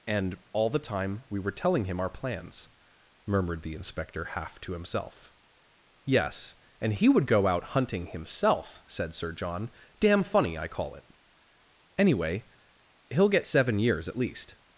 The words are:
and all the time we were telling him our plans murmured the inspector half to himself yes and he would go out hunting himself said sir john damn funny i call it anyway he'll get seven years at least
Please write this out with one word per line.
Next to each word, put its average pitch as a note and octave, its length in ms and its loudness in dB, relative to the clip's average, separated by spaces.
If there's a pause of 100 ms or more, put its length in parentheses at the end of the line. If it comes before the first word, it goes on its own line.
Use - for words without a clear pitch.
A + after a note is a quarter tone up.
and G2 320 -2 (140)
all A2 160 2
the C#3 100 -2
time G2+ 500 -4
we G2+ 100 -4
were F#2+ 120 -2
telling E3+ 340 0
him F2+ 140 -4
our F#2 100 -2
plans - 600 -10 (560)
murmured F2 380 0
the D#2+ 120 -8
inspector D#2+ 500 -8
half - 360 -8
to F#2 120 -8
himself - 600 -8 (720)
yes A#2 500 0 (240)
and A2 140 0
he C#3 140 4
would A#3 200 6
go G2+ 200 6
out F2+ 280 0
hunting G#2+ 320 -2
himself - 800 -2
said E2 260 -4
sir E2 180 -6
john F2 380 -6 (300)
damn G#3 240 4
funny G2 340 0
i D#2+ 100 -6
call - 280 -6
it - 80 -18 (960)
anyway G#2 480 2 (640)
he'll F#3 200 4
get G3 180 4
seven B2 340 4
years F#2+ 280 2
at - 100 -6
least - 380 -4 (220)